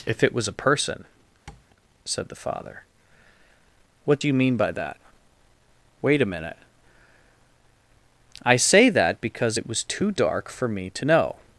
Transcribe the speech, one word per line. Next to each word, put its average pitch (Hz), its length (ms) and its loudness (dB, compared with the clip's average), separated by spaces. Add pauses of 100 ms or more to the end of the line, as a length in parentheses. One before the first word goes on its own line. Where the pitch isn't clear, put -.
If - 160 0
it 123 100 2
was 117 140 -4
a - 160 -10
person!" - 420 -2 (1000)
said - 240 -8
the - 100 -16
Father." - 440 -10 (1200)
What 143 160 2
do - 80 -2
you 143 60 2
mean 131 240 2
by 95 160 0
that?"" 78 240 -8 (1040)
Wait 143 180 2
a 104 100 0
minute. 80 260 -10 (1900)
I 123 100 6
say 208 360 6
that 101 300 2
because 113 360 -2
it 117 120 -4
was - 180 -6
too - 260 -4
dark 98 380 -2
for - 180 -6
me 95 220 -6
to - 160 -8
know. 139 380 2 (180)